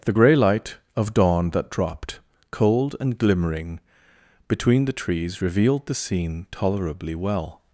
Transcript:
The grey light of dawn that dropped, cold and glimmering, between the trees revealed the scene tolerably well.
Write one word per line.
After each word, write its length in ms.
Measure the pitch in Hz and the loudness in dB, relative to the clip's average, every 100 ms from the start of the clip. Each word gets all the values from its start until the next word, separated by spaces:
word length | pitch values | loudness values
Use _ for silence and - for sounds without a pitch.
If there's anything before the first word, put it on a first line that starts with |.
The 100 | - | 0
grey 260 | 107 120 156 | 6 6 6
light 400 | 101 107 - - _ | 4 2 -6 -20 _
of 200 | - 107 | -4 0
dawn 340 | 110 92 87 87 | 4 4 4 0
that 200 | 87 - | -2 -4
dropped, 480 | - 82 80 - - _ _ _ | -4 -4 -4 -14 -16 _ _ _
cold 440 | - 107 117 139 - | 0 2 2 -2 -4
and 160 | 131 113 | -4 0
glimmering, 640 | 107 92 85 80 82 82 _ _ _ _ _ _ _ | 2 2 0 -4 -8 -12 _ _ _ _ _ _ _
between 380 | 107 120 127 | -2 2 2
the 80 | 135 | 0
trees 500 | - - 85 85 92 | -4 -4 -4 -4 -4
revealed 460 | 90 92 110 139 - | -2 2 2 0 -4
the 80 | |
scene 520 | 139 - 92 82 80 82 | -8 -4 -4 -4 -8 -12
tolerably 640 | - 95 101 87 82 80 | -4 -2 -2 -4 -6 -8
well. 460 | 82 98 101 80 - _ | -6 -4 -4 -6 -14 _